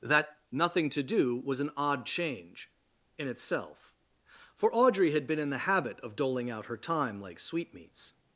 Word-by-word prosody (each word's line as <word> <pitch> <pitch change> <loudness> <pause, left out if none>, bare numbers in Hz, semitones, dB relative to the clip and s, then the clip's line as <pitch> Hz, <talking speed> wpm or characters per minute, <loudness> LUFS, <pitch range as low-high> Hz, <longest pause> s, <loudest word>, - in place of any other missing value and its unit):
That 150 0 +3
"nothing 170 -2 +2
to 145 +1 0
do" 125 -2 +2
was 135 +1 -2
an 145 +1 -2
odd 145 -2 0
change, 130 - -3 0.5
in - - -4
itself, - - -2 0.6
for 220 +2 +2
Audrey 230 -9 +6
had 150 -3 0
been 155 -1 0
in 150 -1 -1
the 135 -2 -2
habit 190 +5 +1
of 110 -3 -11
doling 130 -1 -1
out 110 -3 -7
her 120 - -7
time 125 -7 -1
like 90 -4 -12
sweetmeats. 165 - -4
145 Hz, 170 wpm, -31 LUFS, 125-165 Hz, 0.6 s, Audrey